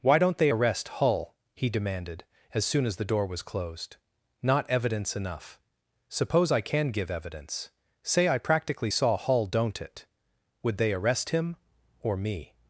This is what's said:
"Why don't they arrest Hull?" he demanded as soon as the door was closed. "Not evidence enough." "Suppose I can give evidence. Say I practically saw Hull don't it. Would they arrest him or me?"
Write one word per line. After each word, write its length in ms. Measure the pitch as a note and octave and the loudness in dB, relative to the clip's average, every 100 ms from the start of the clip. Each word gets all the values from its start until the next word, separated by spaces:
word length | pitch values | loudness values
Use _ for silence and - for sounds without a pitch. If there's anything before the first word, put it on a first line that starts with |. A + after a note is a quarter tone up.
"Why 160 | B2+ D#3 | 6 6
don't 200 | F3+ F3+ | 4 4
they 140 | D3+ | 2
arrest 400 | A2+ A#2 G2+ - | 4 2 0 -8
Hull?" 460 | - C3+ F#2+ D#2+ _ _ | 0 2 2 -4 _ _
he 140 | - B2+ | -4 -2
demanded 560 | G#2+ G2+ F#2 F2 E2 - _ _ | -2 -2 -4 -8 -12 -16 _ _
as 100 | A#2 | -4
soon 220 | - D3 B2 | 0 0 0
as 100 | G2 | -2
the 100 | G2+ | -2
door 200 | G#2+ G2 | 0 0
was 160 | F2+ | -6
closed. 560 | - G2+ F2 E2 - - _ _ _ _ | -6 -6 -6 -10 -14 -16 _ _ _ _
"Not 280 | B2+ C#3 - | 0 0 2
evidence 460 | B2+ A#2 G#2+ G2 G#2+ | 0 0 -2 -4 -4
enough." 440 | F#2+ D#2+ - - _ _ _ _ _ | -6 -8 -12 -20 _ _ _ _ _
"Suppose 420 | - B2 E3+ E3+ | -4 2 4 4
I 100 | C3 | 2
can 300 | - D3 D3 | 2 -2 0
give 180 | G#2 F2 | -2 -2
evidence. 600 | E2+ E2 D#2 D2 - - _ _ _ | -4 -6 -12 -10 -12 -12 _ _ _
Say 240 | - - F3 | -2 2 2
I 100 | B2+ | 0
practically 540 | - D#3 - C#3 A2+ | 2 0 0 -4 -2
saw 260 | - B2+ G#2 | 2 2 2
Hull 300 | - B2+ G2+ | 2 2 2
don't 340 | A2+ A#2 - | 0 0 -4
it. 260 | - - - _ _ _ _ _ | -12 -16 -20 _ _ _ _ _
Would 160 | A#2 G2+ | -4 0
they 140 | A2+ | 0
arrest 380 | F#2+ G#2 B2 - | 2 0 0 0
him 260 | E3 E3+ E3+ _ _ _ _ | -2 -2 -6 _ _ _ _
or 140 | A#2 F#2+ | -2 -2
me?" 400 | G#2 F#2 D2 _ | -2 -4 -8 _